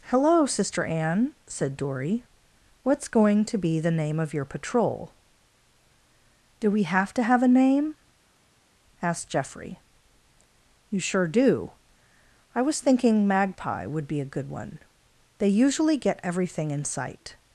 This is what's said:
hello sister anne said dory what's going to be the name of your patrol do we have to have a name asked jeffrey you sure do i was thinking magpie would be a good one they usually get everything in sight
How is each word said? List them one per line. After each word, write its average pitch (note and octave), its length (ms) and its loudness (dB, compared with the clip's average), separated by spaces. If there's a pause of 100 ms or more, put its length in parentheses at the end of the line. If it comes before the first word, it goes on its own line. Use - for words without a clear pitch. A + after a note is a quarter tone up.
hello D4 360 4
sister F#3+ 380 -4
anne E3 500 -2 (140)
said C#3 300 -6
dory C#3+ 480 -4 (580)
what's C#4+ 240 0
going G#3+ 380 4
to A3+ 120 -6
be E3 220 0
the E3 120 0
name D#3 280 -2
of D#3+ 140 -4
your D3 100 -4
patrol C#3+ 720 -4 (1500)
do G#3+ 100 2
we G#3 140 2
have F#3 300 0
to B3 100 0
have A#3+ 180 4
a C4 60 4
name C4+ 480 4 (1040)
asked E3+ 300 -4
jeffrey - 500 -6 (1120)
you G3+ 100 -2
sure F#3 280 0
do E3+ 460 2 (840)
i A#3+ 80 0
was D4 160 -2
thinking A3+ 480 4
magpie F#3+ 580 -2
would C#3+ 220 -6
be D3+ 120 -4
a C#3 140 -8
good C#3 160 -6
one C#3+ 300 -12 (580)
they G3+ 120 2
usually C#4 480 2
get - 260 -2
everything E3+ 480 -4
in C#3+ 120 -4
sight - 520 -10 (180)